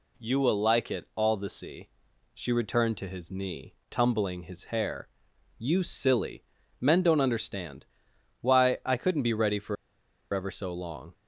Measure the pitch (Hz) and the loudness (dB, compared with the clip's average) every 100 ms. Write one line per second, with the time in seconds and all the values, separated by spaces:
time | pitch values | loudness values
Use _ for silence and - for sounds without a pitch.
0 | _ _ 113 135 135 104 107 117 - 95 | _ _ -2 2 2 4 4 2 2 -8
1 | - - 110 107 98 - 85 71 101 _ | -6 0 0 0 -4 -8 -10 -12 -16 _
2 | _ _ _ - - 120 110 120 117 110 | _ _ _ -8 -2 0 0 0 0 -2
3 | 90 92 85 95 98 78 - _ _ - | -6 -8 -8 -6 -4 -6 -12 _ _ 0
4 | 123 110 98 90 85 90 - 113 95 69 | 2 2 -2 -4 -10 -14 -6 -4 -2 -6
5 | - _ _ _ _ _ 120 185 175 - | -12 _ _ _ _ _ -2 0 -2 0
6 | 131 123 76 57 _ _ _ _ 127 175 | 2 2 0 -8 _ _ _ _ 2 4
7 | 170 156 135 117 - 120 82 69 _ _ | 4 4 2 0 -4 -6 -8 -12 _ _
8 | _ _ _ _ 123 127 127 127 - 123 | _ _ _ _ 4 6 6 2 -2 0
9 | 180 165 117 110 107 104 - 104 _ _ | 0 0 0 2 2 0 -4 -8 _ _
10 | _ _ _ 98 95 - 95 87 87 73 | _ _ _ -4 -4 -6 -6 -4 -6 -8
11 | 82 - | -12 -18